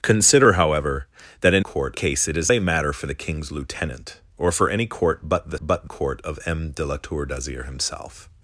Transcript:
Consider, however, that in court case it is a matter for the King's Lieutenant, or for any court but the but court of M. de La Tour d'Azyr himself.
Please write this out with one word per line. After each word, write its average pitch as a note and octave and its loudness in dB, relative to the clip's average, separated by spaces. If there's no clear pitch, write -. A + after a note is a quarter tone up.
Consider, A2 6
however, D2+ 0
that F2+ 6
in F#2+ 4
court C2+ -4
case - -2
it D2+ -2
is E2 0
a B2 6
matter D#2+ 0
for - -8
the C#2 -6
King's D2+ -8
Lieutenant, C#2+ -8
or F2 2
for F2 2
any A2+ 0
court E2 0
but D#2+ -2
the D#2 -6
but E2 -4
court C2+ -6
of D#2 -8
M. D#2+ -4
de D2+ -6
La C#2+ -4
Tour D2 -6
d'Azyr C2 -8
himself. - -10